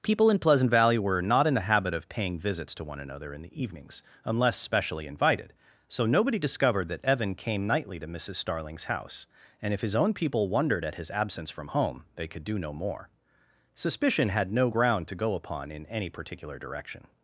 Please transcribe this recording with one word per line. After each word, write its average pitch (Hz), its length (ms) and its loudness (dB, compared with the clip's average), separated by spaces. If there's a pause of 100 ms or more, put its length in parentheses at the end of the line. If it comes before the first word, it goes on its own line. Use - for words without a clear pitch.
People 220 280 6
in 202 80 4
Pleasant 131 320 6
Valley 117 260 6
were 98 240 2
not 120 240 4
in 151 80 4
the 101 160 0
habit 95 240 4
of - 160 -4
paying 90 300 -2
visits 85 340 -2
to - 100 -6
one 73 160 -8
another 71 360 -8
in 76 80 -10
the 131 200 -8
evenings, 95 400 -8 (220)
unless 117 340 2
specially 80 500 0
invited; 120 460 -2 (360)
so - 160 0
nobody 208 340 2
discovered 120 480 2
that 85 160 -6
Evan 120 320 0
came 101 320 -2
nightly 113 320 -2
to 78 80 -10
Missus 82 320 -4
Starling's 80 460 -4
house; - 420 -6 (340)
and 104 140 -2
if 98 80 -2
his 104 140 -2
own 180 180 4
people 120 360 0
wondered 107 360 0
at 78 160 -6
his 82 80 -8
absence 104 400 -4
from 76 200 -10
home, 82 340 -2 (120)
they 82 120 -6
could 80 160 -12
do 104 160 -4
no 78 140 -6
more. 82 360 -8 (640)
Suspicion 165 560 0
had 95 220 0
no 123 180 4
ground 110 400 2
to 98 80 -8
go 107 180 0
upon 76 380 -6
in 76 160 -12
any 104 220 -4
particular 73 500 -10
direction. 67 480 -10 (180)